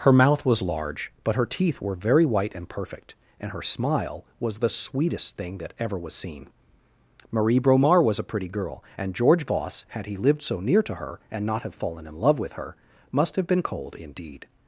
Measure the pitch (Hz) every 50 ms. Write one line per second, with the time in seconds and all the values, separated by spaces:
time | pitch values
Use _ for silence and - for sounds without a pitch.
0 | - 139 131 131 131 139 147 143 - 135 120 - 98 87 80 78 78 73 73 -
1 | - - _ _ _ 113 107 123 120 - - - 185 180 143 - - 101 95 87
2 | 90 110 131 160 170 139 110 101 101 107 - - 85 - - 101 95 - - -
3 | _ - - _ _ _ _ _ - 104 95 87 - - - - 117 143 156 127
4 | 90 73 76 - _ _ _ _ 120 113 104 107 120 110 - - - - - 135
5 | 151 175 113 - - - - - 92 87 98 92 85 - - - 117 107 101 90
6 | 85 80 - - - 90 76 69 67 - _ _ _ _ _ _ _ _ _ _
7 | _ _ _ - _ _ - 113 107 110 120 127 123 135 131 131 135 147 175 180
8 | 151 113 104 113 110 - - 101 95 87 95 107 95 80 67 - - - - -
9 | 95 95 90 - 120 135 170 170 143 - 101 78 73 85 - - - _ - 113
10 | 101 104 101 95 104 139 151 151 - - 110 87 92 110 156 220 214 - 95 -
11 | 73 67 82 - _ _ 110 104 104 107 107 117 - 104 - - - 87 82 80
12 | 80 78 78 80 101 135 156 135 95 80 - - 69 73 - _ _ _ _ _
13 | _ _ - 135 160 - - - 175 - 185 180 - - - 76 67 69 - -
14 | 82 73 67 - 85 76 69 62 - _ _ _ _